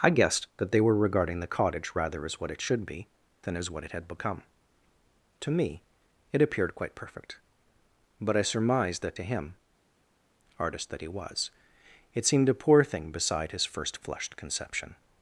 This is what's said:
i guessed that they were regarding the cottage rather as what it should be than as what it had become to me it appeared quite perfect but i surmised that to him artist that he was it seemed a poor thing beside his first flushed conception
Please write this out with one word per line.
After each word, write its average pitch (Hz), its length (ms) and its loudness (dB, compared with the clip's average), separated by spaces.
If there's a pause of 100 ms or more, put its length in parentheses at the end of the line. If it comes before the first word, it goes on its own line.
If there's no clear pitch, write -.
i 165 60 8
guessed 117 380 4 (100)
that 95 140 -2
they 110 100 6
were 110 140 6
regarding 92 460 2
the - 140 -8
cottage 82 380 0
rather 78 320 -2
as - 140 -8
what 82 100 -6
it 78 120 -10
should 113 260 -2
be 82 200 -12 (360)
than 90 120 -4
as 87 140 -6
what 78 140 -8
it 78 80 -14
had 85 160 -10
become 92 340 -6 (1000)
to 143 100 -4
me 120 320 -2 (500)
it 139 80 2
appeared 98 320 0
quite - 220 -10
perfect - 420 -16 (800)
but 107 180 2
i 104 40 4
surmised 110 600 0
that - 160 -6
to 92 80 -8
him 90 320 -6 (1040)
artist 82 320 -4
that - 100 -8
he 80 80 -8
was 90 420 -8 (640)
it 117 120 -2
seemed 135 220 6
a 131 60 4
poor 147 300 8
thing 80 260 -6
beside 78 420 -2
his 92 120 -2
first - 400 -6
flushed - 320 -8
conception - 580 -8 (280)